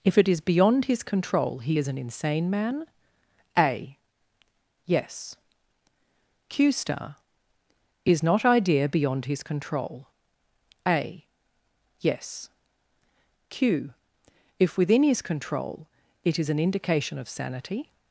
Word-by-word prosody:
If 190 -1 +3
it 200 -1 +8
is 180 -4 +2
beyond 195 - +5
his 250 -3 0
control 185 -8 -1
he 150 +5 -1
is 145 -2 0
an 135 0 -5
insane 150 +7 -3
man? 225 +10 -2 0.7
A. - - +2 0.9
Yes. - - -2 1.1
Q 285 -1 +4
star 265 - -5 0.9
Is 170 -3 +4
not 170 +9 +3
idea 180 - +5
beyond 140 -5 0
his 140 0 -4
control? 145 -3 -6 0.8
A. - - 0 0.7
Yes. - - -4 1.0
Q. 160 - 0 0.7
If 185 -1 +3
within 215 +9 +5
his 275 -6 +4
control, 155 0 -6 0.4
it 170 -2 +1
is 155 -2 -1
an 155 -1 0
indication 170 -5 0
of 125 -4 -10
sanity? 190 - -7
170 Hz, 115 wpm, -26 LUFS, 145-205 Hz, 1.1 s, it